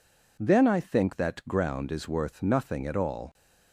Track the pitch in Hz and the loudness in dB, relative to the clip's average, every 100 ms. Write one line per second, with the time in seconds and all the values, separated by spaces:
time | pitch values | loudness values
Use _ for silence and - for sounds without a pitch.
0 | _ _ _ _ 107 208 262 190 - 120 | _ _ _ _ 4 6 6 2 0 2
1 | 95 - 85 - - 95 85 67 69 78 | 2 0 -4 -4 -2 0 0 -2 -4 -6
2 | - 80 76 - 95 131 - 71 69 90 | -4 -4 -4 -4 0 0 -2 -6 -4 -2
3 | 85 60 64 _ _ _ _ | -4 -4 -12 _ _ _ _